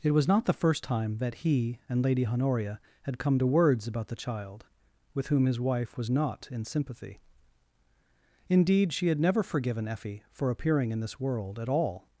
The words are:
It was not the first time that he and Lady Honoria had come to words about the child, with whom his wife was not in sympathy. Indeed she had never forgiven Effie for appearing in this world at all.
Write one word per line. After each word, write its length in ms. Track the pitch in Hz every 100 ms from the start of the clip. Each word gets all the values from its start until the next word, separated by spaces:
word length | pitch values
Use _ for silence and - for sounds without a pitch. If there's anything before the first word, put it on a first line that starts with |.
It 80 | 151
was 160 | 151 139
not 180 | 208
the 80 | -
first 300 | 151 165 156
time 340 | - 117 110 107
that 160 | 123
he 440 | - 165 135 117 120 -
and 160 | 123
Lady 220 | 131 127
Honoria 540 | 117 120 135 123 104 104 _ _
had 160 | - 123
come 180 | 147 135
to 80 |
words 420 | 127 147 165 123 110
about 200 | 113 110
the 80 |
child, 500 | 113 - 113 98 104 - _ _ _ _
with 140 | 139 -
whom 180 | 147
his 140 | 131 120
wife 360 | 127 123 120 -
was 120 | 113
not 380 | 131 147 - -
in 140 | 120
sympathy. 540 | 110 151 139 120 101 95 _ _ _ _ _ _ _ _ _ _ _ _ _
Indeed 440 | 185 175 196 196
she 140 | - 175
had 120 | 151
never 240 | 170 202
forgiven 440 | 185 151 123 113 110
Effie 360 | 113 107 101 _
for 180 | - 135
appearing 420 | 120 160 151 117
in 100 | 110
this 180 | 110 -
world 400 | 135 120 98 104
at 100 | 117
all. 380 | 143 135 90 _ _